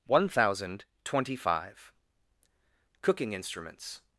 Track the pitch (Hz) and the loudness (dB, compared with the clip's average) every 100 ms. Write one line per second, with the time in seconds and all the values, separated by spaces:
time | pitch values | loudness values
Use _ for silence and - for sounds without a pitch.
0 | - 147 190 - 107 98 92 98 - _ | 4 4 4 4 2 2 -6 -8 -14 _
1 | - 139 131 131 90 82 92 - - _ | -2 -2 -2 -2 0 0 -2 -18 -20 _
2 | _ _ _ _ _ _ _ _ _ _ | _ _ _ _ _ _ _ _ _ _
3 | - 185 117 98 92 90 82 - - - | 0 2 -2 -4 -8 -10 -12 -14 -16 -16
4 | _ | _